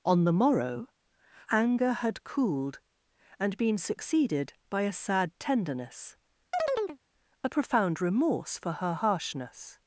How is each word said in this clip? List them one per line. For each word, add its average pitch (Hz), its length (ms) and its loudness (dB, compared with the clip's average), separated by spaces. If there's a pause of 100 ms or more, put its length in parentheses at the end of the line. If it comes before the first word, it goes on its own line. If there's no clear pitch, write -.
On 180 200 4
the 170 100 4
morrow 175 540 2 (640)
anger 247 420 2
had 226 300 -4
cooled 143 560 -2 (640)
and 190 180 0
been 220 220 2
succeeded 208 720 0 (160)
by 196 140 0
a 202 100 -2
sad 190 460 0
tenderness, 147 800 -4 (1300)
a 254 60 -2
profound 208 500 0
remorse 185 580 0
for 170 140 -6
her 175 220 -4
harshness. 160 800 -4 (120)